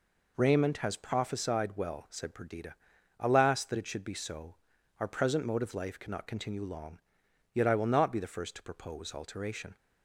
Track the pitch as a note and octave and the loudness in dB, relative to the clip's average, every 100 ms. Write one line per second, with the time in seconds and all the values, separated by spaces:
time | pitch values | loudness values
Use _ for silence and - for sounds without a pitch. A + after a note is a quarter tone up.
0 | _ _ _ - B2+ D3 D3 D3 A2+ - | _ _ _ 2 6 6 6 2 -4 -4
1 | - B2+ B2+ B2+ - A2+ G#2+ G2+ F2 D2+ | 0 0 0 -2 0 0 0 -2 -4 -4
2 | - - E2+ - F2 E2+ E2 - _ _ | -10 -10 -10 -10 -12 -10 -12 -16 _ _
3 | _ _ A#2+ C3+ C3+ C3+ - A#2 - G#2+ | _ _ 6 8 6 4 -2 -4 -4 -6
4 | G2 F#2 - D#2+ D#2+ - _ _ _ _ | -6 -8 -8 -8 -12 -18 _ _ _ _
5 | G#2+ - C3 D3+ A#2+ A2+ A#2+ G2 F#2 - | -4 2 2 2 0 -2 -2 -4 -6 -8
6 | - F#2 - A2 A2 G2+ G2 E2 D#2 E2+ | -8 -8 -6 -6 -4 -4 -6 -6 -10 -14
7 | _ _ _ _ _ A#2+ A#2 A2+ A2 C3 | _ _ _ _ _ 2 4 4 4 4
8 | D3+ A#2+ F2+ - F2 - - E2+ - D#2 | 4 0 -4 -8 -8 -10 -14 -12 -10 -8
9 | D#2+ D2 D#2 G2 G#2 G#2+ - - _ _ | -8 -10 -10 -6 -6 -6 -12 -16 _ _